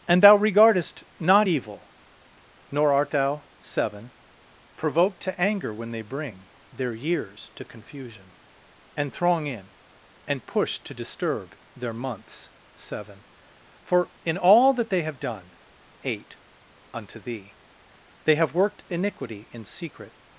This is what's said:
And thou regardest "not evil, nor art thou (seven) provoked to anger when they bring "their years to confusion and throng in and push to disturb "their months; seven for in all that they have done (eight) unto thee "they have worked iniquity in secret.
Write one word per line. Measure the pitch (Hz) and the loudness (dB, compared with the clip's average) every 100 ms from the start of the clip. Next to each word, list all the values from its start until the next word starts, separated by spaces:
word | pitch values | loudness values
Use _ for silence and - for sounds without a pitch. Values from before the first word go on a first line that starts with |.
| - | 4
And | 180 | 8
thou | 202 | 10
regardest | 208 208 190 226 185 - - - - | 8 6 6 6 4 -2 -12 -20 -6
"not | 160 202 202 | 4 4 4
evil, | 151 107 104 - - - - - - - - - | 0 -2 -14 -16 -20 -20 -20 -20 -20 -20 -20 -6
nor | 143 151 | 0 2
art | 139 143 | 2 2
thou | 143 139 147 - _ | 0 0 -2 -10 _
(seven) | - - 113 104 120 - - - - - - - | -6 -2 -2 -4 -16 -20 -20 -20 -20 -20 -20 -6
provoked | 156 139 190 190 | -2 2 2 0
to | - 175 | -8 -2
anger | 185 208 131 | -2 -2 -6
when | 107 117 | -6 -6
they | 117 | -8
bring | 104 135 147 95 95 - - | -6 -8 -8 -12 -20 -20 -20
"their | - 127 | -6 -4
years | 113 147 165 101 101 - - | -4 -2 -4 -4 -14 -18 -14
to | 127 | -14
confusion | 117 104 143 127 107 92 - - - - - - - | -14 -14 -14 -12 -14 -20 -20 -20 -20 -20 -20 -14 -6
and | 147 | -6
throng | - 175 170 151 | -2 0 0 -2
in | 113 95 - - - - - - | -8 -12 -20 -20 -20 -20 -20 -8
and | 139 - | -8 -4
push | 226 170 - | -2 -2 -4
to | - | -10
disturb | 120 117 - 170 123 92 - - - | -10 -10 -4 -4 -4 -8 -20 -20 -8
"their | 120 | -8
months; | 113 131 104 - - - _ - - | -6 -8 -8 -12 -16 -16 _ -20 -18
seven | - 120 101 98 - _ - - - _ | -10 -10 -10 -18 -20 _ -20 -20 -20 _
for | - 180 180 - | 0 2 2 -6
in | 170 165 | -6 2
all | 175 220 269 | 6 8 6
that | 247 233 | 2 0
they | 185 | 0
have | 156 139 | -2 -4
done | 135 104 90 - - - - - | -6 -6 -12 -20 -20 -20 -20 -8
(eight) | 139 107 - - - _ _ - - | -6 -6 -8 -20 -20 _ _ -20 -12
unto | 117 104 113 | -12 -10 -12
thee | 110 113 98 - - - - - - - | -8 -8 -10 -20 -20 -20 -20 -20 -20 -4
"they | - 151 | 0 2
have | 127 | 2
worked | 156 202 - - | 2 0 -2 -8
iniquity | 175 196 - 120 104 110 | -4 -4 -4 -10 -10 -12
in | 117 110 | -14 -10
secret. | - 165 - 107 - - | -10 -10 -12 -18 -18 -20